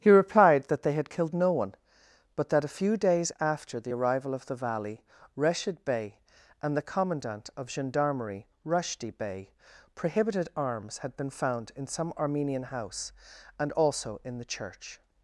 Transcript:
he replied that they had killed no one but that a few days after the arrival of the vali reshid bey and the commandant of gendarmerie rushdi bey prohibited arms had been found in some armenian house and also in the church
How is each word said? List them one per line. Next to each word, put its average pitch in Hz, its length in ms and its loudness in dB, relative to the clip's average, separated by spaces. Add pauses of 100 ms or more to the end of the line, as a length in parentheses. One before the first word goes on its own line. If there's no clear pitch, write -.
he 208 80 6
replied 190 540 8
that - 180 -2
they 147 120 2
had 147 180 -2
killed 165 200 -2
no 180 220 2
one 104 220 -2 (600)
but 147 140 -2
that 147 160 4
a - 20 -8
few 202 300 0
days 175 420 2
after 151 400 -2
the 123 140 -6
arrival 127 420 0
of 131 120 -8
the 135 100 -6
vali 110 480 -6 (320)
reshid 165 480 -2
bey 113 360 -4 (420)
and 147 160 -2
the 147 40 0
commandant 143 760 -4
of 123 120 -10
gendarmerie 135 800 -2 (180)
rushdi 160 460 -4
bey 95 400 -8 (440)
prohibited 202 600 0
arms 117 440 -4
had 135 180 -8
been 139 120 -4
found 123 460 -4
in 139 100 -8
some 165 320 -6
armenian 143 460 -2
house 120 480 -10 (480)
and 147 140 -2
also 135 500 0
in 123 140 -8
the 120 80 -10
church - 560 -12 (220)